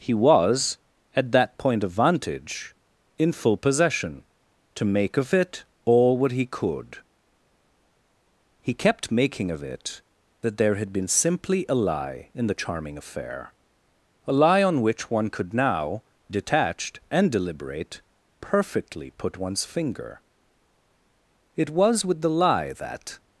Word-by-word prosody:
He 120 - 0
was, 125 +3 +5 0.4
at 130 -3 +1
that 125 -1 +3
point 120 -6 +1
of 100 - -2
vantage, 130 - -1 0.5
in 160 +2 +3
full 115 -9 +1
possession, 135 - +1 0.5
to - - -4
make 100 -1 +1
of 135 -3 0
it 185 -1 +1 0.2
all 120 +2 +6
what 135 +1 +2
he 130 0 -1
could. - - -5 1.6
He - - -3
kept - - +1
making 115 -6 0
of 80 -3 -7
it 65 -3 -9 0.4
that 115 -2 -3
there 105 -1 +4
had 100 0 -5
been 95 -2 -3
simply 180 - +2
a - - +2
lie 105 -6 -3
in 120 -2 -2
the 100 - -3
charming 75 -4 -6
affair, 75 - -11 0.7
a - - -1
lie 160 +8 +6
on 175 -9 +3
which 110 +1 -1
one 110 -1 0
could 95 -3 -7
now, - - 0 0.3
detached - - -1
and 185 +4 +3
deliberate, 90 -6 -5 0.4
perfectly 140 - -2
put - - -7
one's 95 +1 -2
finger. 165 -3 -6 1.3
It 160 -1 -1
was 205 +7 +4
with 180 -4 -2
the 165 -2 +1
lie 125 - +3
that - - -11
125 Hz, 140 wpm, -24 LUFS, 100-160 Hz, 1.6 s, all